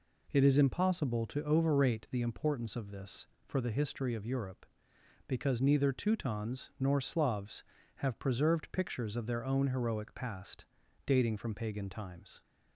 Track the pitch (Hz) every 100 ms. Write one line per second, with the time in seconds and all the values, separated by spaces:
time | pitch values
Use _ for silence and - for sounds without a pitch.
0 | _ _ - 143 139 135 139 - 185 180
1 | 135 117 113 147 147 160 165 139 135 113
2 | - 127 120 - 151 135 117 120 101 101
3 | 98 - - _ - 135 120 110 147 -
4 | 131 113 107 127 95 90 - _ _ _
5 | _ _ - 127 143 120 135 147 139 131
6 | 208 220 127 104 107 127 - _ 135 139
7 | - 170 143 104 101 - - _ _ -
8 | 135 - 135 120 156 165 - - 180 -
9 | 110 110 110 117 131 135 139 127 117 110
10 | 107 - 123 95 95 - - _ _ _
11 | - 131 117 107 117 104 113 104 98 -
12 | 95 90 92 - _ _ _